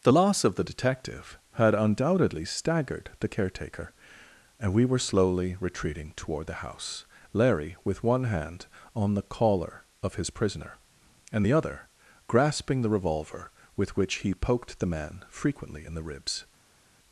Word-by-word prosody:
The - - +9
loss 190 +2 +6
of - - +3
the - - 0
detective 130 0 -3 0.2
had 110 -2 +6
undoubtedly 110 - +3
staggered 160 +5 -1
the - - -1
caretaker, 95 +1 -5 0.6
and 95 -2 -1
we 120 +3 +6
were 130 -1 +2
slowly 90 -3 +3
retreating 85 -3 -5
toward - - -6
the - - -8
house, - - -8 0.3
Larry 75 +4 +3
with 95 -1 -2
one 125 +2 +3
hand 85 -7 -4 0.3
on 105 -2 +1
the 100 -1 -2
collar 100 -7 +1 0.2
of - - -4
his - - -3
prisoner - - -4 0.6
and 105 -2 +2
the 105 - +4
other 160 +1 +1 0.4
grasping 145 -2 +3
the 110 - +1
revolver 80 -7 -2 0.3
with 100 -1 -2
which 95 -2 +1
he 100 -3 -2
poked 120 -1 -2
the - - -1
man 80 -3 -5
frequently 75 +1 -5
in 80 - -12
the 80 -1 -7
ribs. 75 -4 -5
100 Hz, 155 wpm, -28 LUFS, 90-125 Hz, 0.6 s, The